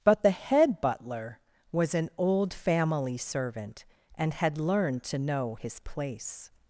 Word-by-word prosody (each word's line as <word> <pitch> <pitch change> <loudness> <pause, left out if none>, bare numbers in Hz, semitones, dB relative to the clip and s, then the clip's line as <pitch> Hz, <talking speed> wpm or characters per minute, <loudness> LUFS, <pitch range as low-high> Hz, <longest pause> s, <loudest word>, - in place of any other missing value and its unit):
But 210 0 +7
the 205 - +7
head 265 - +4
Butler 115 -3 -3 0.3
was 170 -2 +1
an 165 -1 0
old 190 +1 +2
family 160 -7 +1
servant, 120 -4 -5 0.3
and 155 0 0
had 155 -1 0
learned 155 -6 +1
to 145 - -3
know 135 -5 -2
his 120 - -9
place. 140 -7 -8
155 Hz, 145 wpm, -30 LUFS, 125-180 Hz, 0.3 s, But